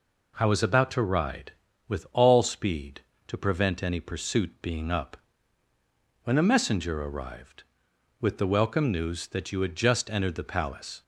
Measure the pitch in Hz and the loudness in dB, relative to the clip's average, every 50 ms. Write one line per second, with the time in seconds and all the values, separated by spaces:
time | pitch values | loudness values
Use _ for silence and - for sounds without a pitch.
0 | _ _ _ _ _ _ _ - 113 107 104 95 - 92 95 131 131 - - 127 | _ _ _ _ _ _ _ 0 2 2 2 2 2 2 4 2 2 2 -2 -2
1 | 113 90 92 87 76 67 64 - - - - _ _ _ _ _ _ - 104 92 | -2 0 0 0 0 -2 -8 -10 -16 -18 -20 _ _ _ _ _ _ -6 -6 -6
2 | - - - 123 123 127 127 120 113 - - - - 101 85 76 69 69 67 - | -6 -4 4 6 8 8 8 8 6 2 -4 -4 -2 -2 -2 -2 -6 -10 -16 -20
3 | _ _ _ _ _ - - - - 101 95 85 101 95 92 - 98 90 87 85 | _ _ _ _ _ -12 -10 -2 -2 -2 0 2 0 0 0 -2 -4 -4 -4 -4
4 | - - 87 80 - - - 120 95 - - _ - 87 82 80 80 80 87 82 | -6 -8 -10 -8 -8 -2 0 0 0 0 -6 _ -8 -6 -6 -4 -4 -2 -2 -2
5 | 71 - - _ _ _ _ _ _ _ _ _ _ _ _ _ _ _ _ _ | -4 -6 -16 _ _ _ _ _ _ _ _ _ _ _ _ _ _ _ _ _
6 | _ _ _ _ _ 113 123 147 170 202 262 247 - - 113 90 80 87 80 76 | _ _ _ _ _ 0 2 2 4 4 2 2 2 0 -2 -2 -2 -4 -4 -4
7 | 73 73 71 71 65 65 60 58 - _ _ - - _ _ _ _ _ _ _ | -6 -6 -6 -8 -8 -10 -12 -16 -20 _ _ -20 -20 _ _ _ _ _ _ _
8 | _ _ _ _ - 104 - - 101 92 98 104 110 107 - 160 151 131 95 82 | _ _ _ _ -4 -4 0 0 0 2 4 4 2 2 2 0 0 0 0 0
9 | 82 82 87 85 - - - 98 87 - 101 95 95 92 82 - - 120 120 - | -2 -4 -4 -6 -10 -6 -6 -6 -6 -4 -4 -2 -2 -2 -2 2 2 2 2 2
10 | - - 107 101 95 92 78 - 78 - - 92 80 71 65 - - - - - | -2 -4 -2 -2 -2 -2 -2 -4 -8 -4 -2 -2 -2 -2 -6 -12 -14 -16 -16 -16
11 | _ | _